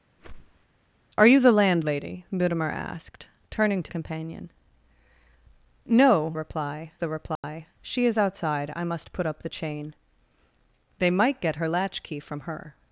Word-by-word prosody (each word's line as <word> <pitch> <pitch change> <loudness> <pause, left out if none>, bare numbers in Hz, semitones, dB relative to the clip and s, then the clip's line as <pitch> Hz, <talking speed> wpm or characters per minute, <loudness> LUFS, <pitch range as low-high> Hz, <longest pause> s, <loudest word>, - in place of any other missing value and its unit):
'Are 215 - +9
you 265 +4 +10
the 255 -1 +8
landlady?' 180 -4 +1
Mutimer 170 -4 0
asked, 165 - -9 0.2
turning 205 -4 +1
to - - -13
companion. 160 -1 -8 1.4
'No,' 230 - +5
reply 155 0 -6
the 170 - -4
reply. 155 0 -8 0.2
'She 245 -1 0
is 230 -1 +1
outside, 155 -8 -1
I 170 - -5
must 170 -2 -6
put 180 -3 -3
up 155 -1 -5
the 165 - -7
chain. 150 -1 -7 1.0
They 180 -1 +3
might 220 +8 +2
get 160 -3 -1
her 165 0 -2
latchkey 175 -4 -3
from 145 0 -10
her. 155 -3 -10
165 Hz, 135 wpm, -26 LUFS, 155-195 Hz, 1.4 s, you